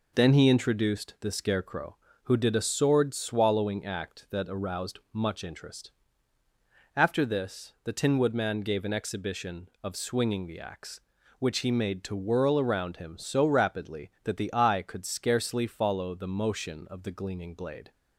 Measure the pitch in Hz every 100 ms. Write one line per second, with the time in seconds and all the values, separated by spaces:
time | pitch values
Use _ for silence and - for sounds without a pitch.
0 | _ - 123 139 135 127 - 107 107 104
1 | - _ 107 - - 95 - 82 78 -
2 | _ _ - 123 117 110 - - 143 147
3 | 147 - - 117 110 107 104 101 98 90
4 | 80 - _ 101 92 98 98 90 90 -
5 | _ 107 110 98 90 87 85 - - _
6 | _ _ _ _ _ _ _ _ _ -
7 | 165 - 131 101 95 - - _ - -
8 | 143 135 120 113 110 107 101 101 101 107
9 | - 101 98 92 95 85 90 _ 101 92
10 | - 123 117 98 87 82 67 - - -
11 | _ _ _ _ 127 - 123 120 104 95
12 | - 101 95 120 139 147 127 101 90 85
13 | 82 85 - 135 151 135 101 95 82 78
14 | 71 _ - 98 104 117 120 98 90 98
15 | - - 120 120 - 120 117 - 107 95
16 | 92 87 92 95 110 101 - 78 - 92
17 | 95 87 98 90 85 82 85 76 - _
18 | _